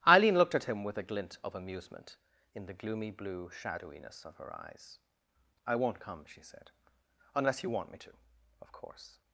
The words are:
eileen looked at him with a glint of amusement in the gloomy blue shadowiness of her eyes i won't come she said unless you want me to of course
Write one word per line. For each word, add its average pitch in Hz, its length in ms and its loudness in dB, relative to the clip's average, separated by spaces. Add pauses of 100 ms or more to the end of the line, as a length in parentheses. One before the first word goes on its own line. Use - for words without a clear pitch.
eileen 196 280 10
looked 175 200 6
at 135 80 4
him 104 200 -2
with 104 140 -2
a 104 60 -2
glint 98 400 -4
of - 100 -4
amusement 92 640 -10 (380)
in 101 100 -8
the 92 80 -10
gloomy 107 380 -4
blue 92 400 -6
shadowiness 78 760 -10
of 80 120 -14
her - 180 -10
eyes - 420 -14 (720)
i 120 80 2
won't 120 260 0
come 82 260 -12
she - 160 -20
said - 300 -20 (640)
unless 135 280 2
you 123 60 -2
want 113 220 -2
me - 80 -16
to - 160 -18 (480)
of - 120 -18
course - 480 -16 (140)